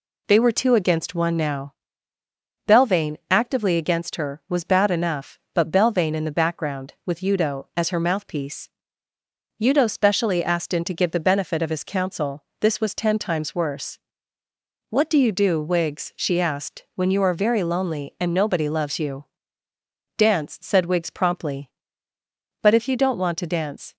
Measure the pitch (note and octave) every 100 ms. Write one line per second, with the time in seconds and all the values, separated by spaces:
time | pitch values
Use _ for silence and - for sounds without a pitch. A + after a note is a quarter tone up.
0 | _ _ - G#3 A#3+ A3+ B3+ A#3 F3+ E3
1 | - E3+ E3+ E3 D3+ C#3 C#3 _ _ _
2 | _ _ _ _ _ _ - A3 B3+ F3+
3 | D3+ C3+ _ F#3+ A#3+ B3+ G#3 E3+ D#3+ E3+
4 | E3+ - C#3+ C#3 _ F3 - F#3 G3+ E3+
5 | E3+ D3 - - _ - D#3+ F#3 A3+ G3+
6 | D#3+ D#3 D#3 D3+ E3 - D3+ C#3 C3+ _
7 | - E3+ F#3+ F#3+ D3+ C#3 - - E3 E3+
8 | E3+ G3 - D3+ C#3 - - _ _ _
9 | _ _ _ _ _ _ A3+ C#4+ A3+ -
10 | G3+ G3+ A3 F3 E3+ F3 - F3 E3 E3+
11 | F3 E3+ E3 G3 F3+ E3 D#3+ D#3 - G3
12 | F#3 - C#3+ C#3 _ _ G#3 - G#3+ -
13 | A3 G#3+ - D#3+ D#3 F3 D#3+ C#3 - -
14 | _ _ _ _ _ _ _ _ _ A#3
15 | D4 D4 B3 F#3 G3+ E3 D3+ F3 D#3+ D3
16 | - - - F3+ E3+ C#3+ - - _ -
17 | F#3 G3 F#3+ E3+ A3 A#3 E3+ F3 F#3 D3+
18 | C#3+ _ F3 F3 G#3 F3+ D3+ D#3 D3 -
19 | D3 C3+ - _ _ _ _ _ _ _
20 | _ - A3 F3+ D3 - - G3 E3+ F3+
21 | - - F3+ F3 D#3 C#3 C#3 _ _ _
22 | _ _ _ _ _ _ G#3 A3+ B3 B3+
23 | C4+ G#3+ F3+ E3+ E3 E3+ D3+ - -